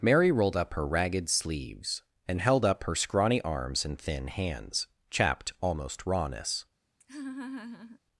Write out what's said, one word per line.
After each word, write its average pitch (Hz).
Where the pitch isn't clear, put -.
Mary 160
rolled 101
up 85
her 78
ragged 87
sleeves, 71
and 90
held 120
up 98
her 85
scrawny 110
arms 69
and 73
thin 67
hands, 69
chapped -
almost 78
rawness. 76